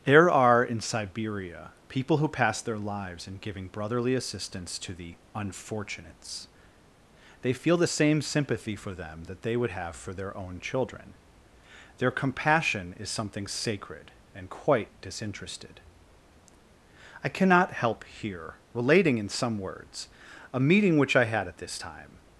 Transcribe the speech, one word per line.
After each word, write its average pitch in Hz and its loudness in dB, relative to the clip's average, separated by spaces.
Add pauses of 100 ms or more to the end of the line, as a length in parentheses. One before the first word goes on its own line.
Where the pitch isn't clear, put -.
There 165 8
are 123 6
in 120 -2
Siberia 101 -6 (180)
people 135 0
who 147 2
pass 113 0
their 113 -4
lives 101 -8
in 98 -10
giving 95 -10
brotherly 120 -2
assistance 95 -6
to - -10
the 87 -14 (160)
"unfortunates." - -10 (960)
They 127 0
feel 160 2
the 170 4
same 151 4
sympathy 127 -2
for 98 -10
them 82 -12
that 92 -14
they 117 -2
would 120 0
have 87 -8
for - -12
their 98 -8
own 90 -10
children. - -6 (840)
Their 127 2
compassion 131 0
is 104 -10
something 101 -6
sacred - -8 (240)
and 92 -14
quite 120 0 (120)
disinterested. - -12 (1400)
I 143 -2
cannot 185 6
help - 0
here 87 -10 (160)
relating 139 6
in 104 -4
some 113 -2
words - -10 (440)
a 127 0
meeting 170 6
which 135 4
I 127 8
had 104 0
at 85 -14
this - -10
time. 78 -14 (200)